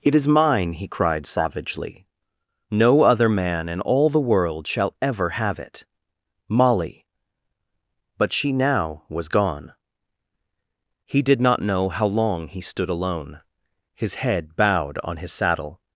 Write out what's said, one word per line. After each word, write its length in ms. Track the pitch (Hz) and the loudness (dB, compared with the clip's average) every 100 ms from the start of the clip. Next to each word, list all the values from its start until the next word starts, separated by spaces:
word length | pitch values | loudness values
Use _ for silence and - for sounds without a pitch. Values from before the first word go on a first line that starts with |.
"It 140 | 147 | 4
is 120 | 147 143 | 4 4
mine!" 460 | 151 156 117 87 | 4 4 2 0
he 140 | 80 95 | -4 -10
cried 400 | - 87 78 73 | -2 0 0 -4
savagely. 760 | - 80 76 - 78 73 - _ _ _ _ _ _ _ | -2 -2 -4 -10 -8 -10 -12 _ _ _ _ _ _ _
"No 300 | 107 117 143 | 2 6 6
other 280 | 120 113 113 | 6 4 2
man 400 | 101 90 85 82 | 2 0 -2 -4
in 120 | 87 | -6
all 280 | - 131 151 | -2 2 2
the 180 | 151 127 | 2 2
world 380 | 101 87 78 | 2 2 -4
shall 300 | 80 - 98 _ | -6 -2 -4 _
ever 420 | 139 104 87 98 | -4 -2 -4 -2
have 180 | 107 - | -4 -6
it! 260 | - - - _ _ _ _ _ _ | -10 -16 -20 _ _ _ _ _ _
Molly!" 560 | 110 127 107 82 - _ _ _ _ _ _ _ _ _ _ _ _ | 2 4 2 -2 -10 _ _ _ _ _ _ _ _ _ _ _ _
But 160 | 104 | -2
she 180 | - 143 | 0 -2
now 520 | 131 135 127 80 78 _ | 0 0 0 -2 -8 _
was 200 | 80 80 | -8 0
gone. 440 | 107 98 73 78 _ _ _ _ _ _ _ _ _ _ _ _ _ | 0 0 -4 -12 _ _ _ _ _ _ _ _ _ _ _ _ _
He 160 | _ 139 | _ -2
did 180 | 135 127 | 2 2
not 220 | 123 - | 4 2
know 280 | 104 92 95 | 0 0 0
how 180 | 90 107 | 0 0
long 400 | 107 110 87 78 | 0 -2 -2 -6
he 140 | 92 | -10
stood 280 | - - 90 | -8 -6 -4
alone, 520 | 85 92 85 71 73 _ _ _ _ _ | -2 -4 -4 -8 -16 _ _ _ _ _
his 220 | _ 107 | _ -6
head 400 | - 131 95 78 | -4 -2 -2 -4
bowed 420 | 80 104 92 73 71 | 0 2 2 -2 -8
on 140 | - 80 | -8 -8
his 140 | 87 | -6
saddle. 500 | - 92 82 76 85 _ | -2 0 0 -4 -14 _